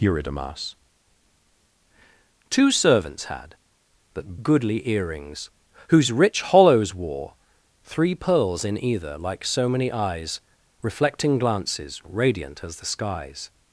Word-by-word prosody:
Eurydamas 85 -8 -3 1.7
two 275 +1 +5
servants 255 - +3
had - - -12 0.6
that 90 - -12
goodly 115 -5 +1
earrings, 80 -9 -5 0.4
whose 155 -7 +6
rich 190 - +3
hollows 145 - +7
wore 85 -7 -9 0.5
Three 170 +3 -1
pearls 135 - 0
in 105 0 -4
either, 105 -13 -4
like 90 +4 -8
so 125 -1 0
many 125 -1 -1
eyes, 90 -8 -5 0.4
Reflecting 145 -1 0
glances 115 -6 -3
radiant 90 - -2
as 80 -1 -11
the - - -13
skies. - - -6
110 Hz, 110 wpm, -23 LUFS, 85-140 Hz, 1.7 s, hollows